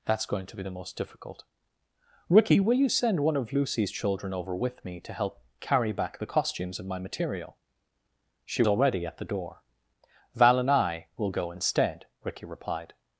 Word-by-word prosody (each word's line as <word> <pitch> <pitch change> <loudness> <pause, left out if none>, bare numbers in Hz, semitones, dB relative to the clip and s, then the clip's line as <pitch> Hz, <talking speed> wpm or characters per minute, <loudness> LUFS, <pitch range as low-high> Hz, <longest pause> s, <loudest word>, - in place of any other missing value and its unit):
"That's 110 0 +1
going 95 -2 -4
to 110 - -14
be 95 - -7
the 95 - -6
most 90 -1 -9
difficult. - - -9 0.9
Ricky, 215 +4 +8
will 210 +5 +4
you 270 +2 +4
send 225 -9 +3
one 150 +1 +2
of 130 -2 -3
Lucy's 135 -7 +1
children 95 -1 -3
over 90 0 -4
with 125 +5 -4
me 90 -1 -8
to - - -11
help - - -4 0.2
carry 120 -6 +2
back - - -4
the - - -5
costumes 90 0 -1
and 95 - -9
my 95 -1 -4
material" 95 +1 -5 0.9
She - - +1
already 105 -4 +3
at 85 - -9
the - - -6
door. - - -6 0.7
"Val 125 +1 +7
and 125 +2 +1
I 85 -12 +2
will 105 -3 -1
go 85 -2 -3
instead," 85 +1 +1 0.2
Ricky - - -7
replied. 80 0 -7
105 Hz, 180 wpm, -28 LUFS, 90-135 Hz, 0.9 s, Ricky